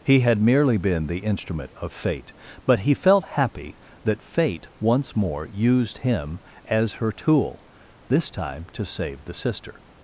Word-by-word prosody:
He 135 -1 +6
had 120 -3 +4
merely 125 +1 +5
been 90 -5 0
the 85 +3 -3
instrument 95 -8 -4
of - - -7
Fate, - - -5 0.3
but 125 -4 +5
he 145 +9 +3
felt 190 +6 +5
happy 140 -6 -3 0.3
that 110 0 0
Fate 155 - -1
once 120 +5 +1
more 100 -4 -1
used 120 +1 +1
him 90 - -2 0.3
as 110 0 +1
her 110 -2 -2
tool, 155 +6 +1 0.5
this - - +2
time 75 +4 -7
to - - -5
save 70 - -6
the - - -9
sister. - - -6
110 Hz, 160 wpm, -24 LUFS, 95-130 Hz, 0.5 s, He